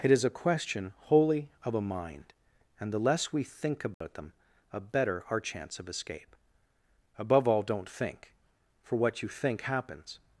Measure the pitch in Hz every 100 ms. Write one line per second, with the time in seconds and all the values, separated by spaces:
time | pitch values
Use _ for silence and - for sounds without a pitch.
0 | 131 135 120 - 175 165 - 107 95 -
1 | - 156 156 151 143 _ 123 113 101 92
2 | 82 73 - _ _ _ _ _ 107 107
3 | 120 165 - 151 127 - 151 143 113 98
4 | 80 - 78 _ _ _ _ 104 101 139
5 | 120 90 - 110 - 87 73 - 90 -
6 | - 78 - - _ _ _ _ _ _
7 | _ - 110 135 123 107 101 107 92 -
8 | 113 76 - _ _ _ _ _ - 117
9 | 117 113 107 - 139 110 - 131 - 76
10 | - - _ _